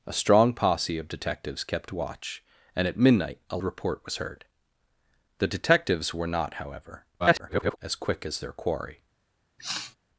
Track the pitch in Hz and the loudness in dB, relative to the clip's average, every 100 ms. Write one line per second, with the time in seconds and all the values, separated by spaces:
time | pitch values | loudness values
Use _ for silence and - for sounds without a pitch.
0 | - - - 104 120 120 98 85 - 80 | -4 -2 8 8 8 4 2 2 -2 -4
1 | 78 76 - 69 76 69 - 85 - 90 | -6 -6 -4 -4 -6 -8 -6 -6 -4 -6
2 | 73 - - - _ _ _ - 90 - | -6 -6 -12 -12 _ _ _ -2 -2 6
3 | 127 113 78 - _ 92 92 - 95 76 | 6 6 2 -8 _ -4 -4 -2 -4 -4
4 | - - - - - _ _ _ _ _ | -8 -8 -8 -10 -20 _ _ _ _ _
5 | _ _ _ _ 95 98 - 165 - 87 | _ _ _ _ -2 0 -2 -2 -2 -4
6 | 78 82 85 85 78 - 73 69 - - | -4 -6 -4 -4 -6 -8 -12 -12 -16 -20
7 | _ _ 87 - - - - - - - | _ _ 2 2 -2 -2 -2 -6 -8 -4
8 | - 92 78 - 67 - 90 73 - - | -4 -4 -4 -6 -8 -4 -2 -2 -6 -14
9 | _ _ _ _ _ _ - - - _ | _ _ _ _ _ _ -8 -8 -8 _
10 | _ | _